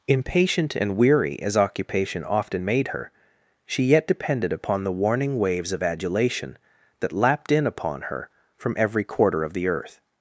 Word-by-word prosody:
Impatient 155 +4 +2
and 100 0 -1
weary 135 +6 +4
as 100 +1 -2
occupation 95 -3 0
often 100 -1 -2
made 125 +7 +1
her, - - -7 0.5
she 130 - -1
yet 155 +6 +5
depended 150 -9 -1
upon 100 0 -2
the 95 - -1
warning 120 +9 0
waves 90 -4 -1
of 95 - -3
adulation 90 - -1 0.4
that - - -3
lapped 150 +1 +1
in 150 -1 +4
upon 75 - -5
her - - -7 0.3
from - - -4
every 110 -1 +1
quarter 80 - +2
of 80 +1 -4
the 90 0 -3
earth. - - -4
105 Hz, 165 wpm, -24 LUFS, 95-135 Hz, 0.5 s, yet